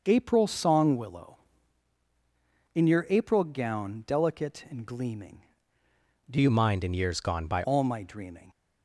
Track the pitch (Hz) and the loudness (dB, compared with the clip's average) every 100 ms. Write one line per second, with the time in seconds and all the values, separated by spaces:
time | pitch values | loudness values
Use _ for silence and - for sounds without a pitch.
0 | - 240 - 233 208 - 175 156 156 123 | 4 2 4 2 2 0 2 4 4 0
1 | 107 87 - - _ _ _ _ _ _ | -4 -14 -18 -20 _ _ _ _ _ _
2 | _ _ _ _ _ _ _ 170 165 165 | _ _ _ _ _ _ _ 2 4 4
3 | 165 202 - 214 165 135 117 110 101 107 | 2 0 2 0 0 -4 -4 -4 -6 -10
4 | 107 143 165 - 147 - - 131 113 123 | -2 0 0 -2 -10 -10 -14 -12 -12 -8
5 | 123 107 95 - _ _ _ _ _ _ | -8 -8 -14 -20 _ _ _ _ _ _
6 | _ _ - 135 139 113 110 98 90 90 | _ _ -6 2 4 4 2 0 -2 -2
7 | 92 85 - 85 80 87 107 139 131 117 | -2 -2 -4 -4 -2 -4 0 0 0 -4
8 | 92 107 92 85 92 _ _ _ | -10 -14 -14 -16 -20 _ _ _